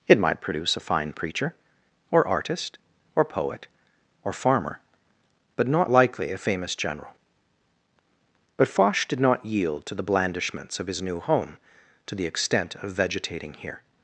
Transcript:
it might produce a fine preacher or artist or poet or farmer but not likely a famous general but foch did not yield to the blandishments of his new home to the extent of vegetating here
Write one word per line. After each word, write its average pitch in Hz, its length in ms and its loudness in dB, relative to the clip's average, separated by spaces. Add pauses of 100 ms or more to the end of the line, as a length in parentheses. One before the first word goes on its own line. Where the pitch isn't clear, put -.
it 123 120 10
might 82 220 2
produce 82 340 -2
a - 60 -8
fine 76 320 -2
preacher 104 420 -4 (540)
or - 180 4
artist 95 500 -4 (380)
or 156 80 6
poet - 440 -4 (560)
or 98 100 -4
farmer 110 460 0 (840)
but 120 60 4
not 127 240 2
likely 123 420 4
a 95 60 -4
famous 90 360 -2
general 76 360 -6 (1500)
but - 140 4
foch 196 380 2
did 139 120 -2
not 127 260 2
yield 90 420 -2
to - 80 -10
the 95 80 -4
blandishments 90 760 -2
of 90 80 -4
his 90 140 -6
new 90 180 -4
home 87 380 -2 (480)
to - 100 -8
the 95 100 -2
extent 87 560 -2
of 101 120 -8
vegetating 90 680 -4
here - 220 -12 (220)